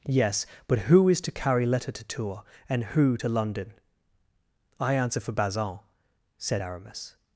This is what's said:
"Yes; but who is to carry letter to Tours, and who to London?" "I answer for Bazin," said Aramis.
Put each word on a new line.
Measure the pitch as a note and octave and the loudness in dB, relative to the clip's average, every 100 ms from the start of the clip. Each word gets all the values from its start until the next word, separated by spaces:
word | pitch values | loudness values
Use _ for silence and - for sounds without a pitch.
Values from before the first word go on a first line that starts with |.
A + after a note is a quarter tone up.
"Yes; | - C3 G#2+ - - - - | 0 0 2 -2 -8 -14 -2
but | B2 | -2
who | G2+ F3+ F#3 | 6 8 8
is | F3 | 2
to | - | -2
carry | - C#3 B2 | -4 0 2
letter | A#2+ B2 - | 2 0 -4
to | - | -12
Tours, | - - G#2 G2 - - - | -10 -6 -6 -8 -14 -20 -4
and | B2 | -4
who | A2 D#3 C#3 | 0 2 2
to | A#2+ A#2+ | 2 0
London?" | A2+ G#2+ G2+ G2 - _ _ _ _ _ _ _ _ _ _ | 0 -2 -4 -8 -14 _ _ _ _ _ _ _ _ _ _
"I | B2+ | 0
answer | C3+ B2 A#2 | 0 0 -2
for | - | -4
Bazin," | G#2 G2+ G2+ G#2 F2+ _ _ _ _ _ _ | -2 -2 -2 -4 -6 _ _ _ _ _ _
said | - G#2 | -4 -4
Aramis. | F#2 F2+ G#2+ - - _ _ | -4 -10 -14 -16 -16 _ _